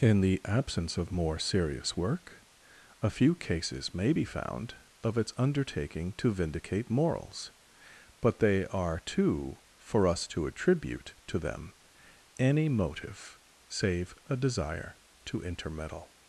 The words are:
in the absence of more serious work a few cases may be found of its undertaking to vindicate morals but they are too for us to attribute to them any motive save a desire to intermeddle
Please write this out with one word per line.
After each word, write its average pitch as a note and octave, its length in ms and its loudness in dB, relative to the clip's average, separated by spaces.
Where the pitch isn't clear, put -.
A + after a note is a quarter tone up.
in G#2+ 200 8
the F#2+ 240 4
absence G2+ 520 -2
of E2+ 140 -2
more E2 260 0
serious D2 580 -2
work G2 460 -4
a A2 80 2
few D#3+ 240 4
cases D#2 580 -4
may G2+ 200 2
be - 120 2
found - 520 -6
of A2+ 140 0
its A2 200 -2
undertaking A#2+ 760 -2
to A#2+ 180 0
vindicate F2+ 580 -2
morals C3 600 -2
but A#2 180 4
they G2 280 4
are E2+ 320 0
too D#2+ 600 0
for G2+ 320 2
us E2+ 200 2
to D#2 180 -2
attribute C2+ 680 0
to G2+ 100 -4
them D#2+ 360 -6
any D3 320 2
motive F#2+ 680 -2
save F2+ 480 -2
a C3+ 100 -2
desire G#2 600 -4
to - 160 -6
intermeddle D#2+ 760 -8